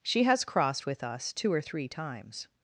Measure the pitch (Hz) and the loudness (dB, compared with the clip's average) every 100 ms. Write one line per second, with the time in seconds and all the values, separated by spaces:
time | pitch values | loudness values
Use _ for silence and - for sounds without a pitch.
0 | - 226 247 262 - 185 139 135 - 135 | 2 4 6 4 4 2 2 2 -4 -4
1 | 120 120 - - 214 160 147 160 131 - | -4 -6 -8 -2 0 0 -2 -6 -6 -6
2 | 156 117 107 - - _ | -8 -8 -10 -14 -16 _